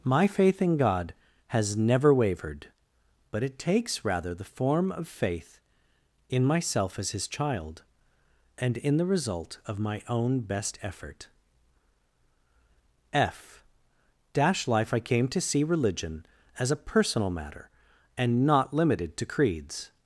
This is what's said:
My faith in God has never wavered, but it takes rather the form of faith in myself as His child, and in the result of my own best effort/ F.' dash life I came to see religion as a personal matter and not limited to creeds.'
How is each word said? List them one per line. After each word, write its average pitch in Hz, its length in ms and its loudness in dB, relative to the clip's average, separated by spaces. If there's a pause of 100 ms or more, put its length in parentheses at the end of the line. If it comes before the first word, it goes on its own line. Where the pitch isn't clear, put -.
My 135 220 4
faith 190 360 4
in 175 160 4
God 92 360 2 (340)
has 104 300 0
never 127 360 6
wavered, 87 540 0 (640)
but 107 140 -4
it 131 160 -8
takes 220 440 -2
rather 87 300 -2
the 90 100 -10
form 156 480 -2
of 165 160 -8
faith - 520 -6 (720)
in 127 140 0
myself 131 540 0
as 98 140 -6
His 98 160 -6
child, 92 560 -6 (760)
and 123 200 -2
in 143 200 0
the 170 80 0
result 120 600 -4
of 107 120 -6
my 104 300 -4
own 120 320 0
best 98 420 -6
effort/ - 460 -12 (1900)
F.' - 500 -2 (680)
dash 156 340 2
life 110 260 2
I 120 60 2
came 123 280 0
to 175 140 -2
see 143 220 0
religion 101 600 -2 (320)
as 127 140 -2
a 147 40 2
personal 123 540 0
matter 78 400 -8 (480)
and 123 280 2
not 143 280 2
limited 117 440 0
to - 80 -6
creeds.' 82 680 -2 (140)